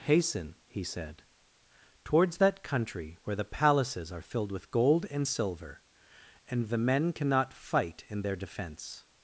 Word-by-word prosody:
"Hasten," 155 - +3
he - - -6
said, - - -8 0.8
"towards 170 +2 +4
that 195 0 +4
country 90 - -4
where 105 - -3
the 105 0 -3
palaces 130 - +2
are 85 -1 -8
filled 105 +3 -4
with 95 -2 -8
gold 140 +8 +5
and 145 -1 -1
silver, 100 - -3 0.7
and 120 -3 -2
the 115 - 0
men 135 +8 +3
cannot 135 -5 +1
fight 85 -1 -2
in 105 -1 -5
their 100 -1 -2
defence." 90 -3 -9
120 Hz, 150 wpm, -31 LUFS, 95-145 Hz, 0.8 s, gold